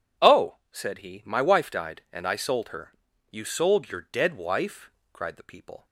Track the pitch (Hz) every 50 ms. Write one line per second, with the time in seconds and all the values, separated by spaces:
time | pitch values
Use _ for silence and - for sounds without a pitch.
0 | _ _ _ _ 165 214 294 - 101 85 - _ _ _ - - - 107 98 -
1 | - 92 92 101 _ - 107 120 135 170 196 180 147 - - 95 82 80 80 -
2 | _ _ - 87 90 90 101 107 - - 131 120 107 - - 80 80 - _ _
3 | _ _ _ _ _ _ - 107 107 - - - 160 185 208 196 147 - 98 87
4 | - _ - 117 151 185 156 98 85 85 92 117 165 208 - - - - _ _
5 | _ _ _ - 87 85 78 - - - - 87 _ - - - _ _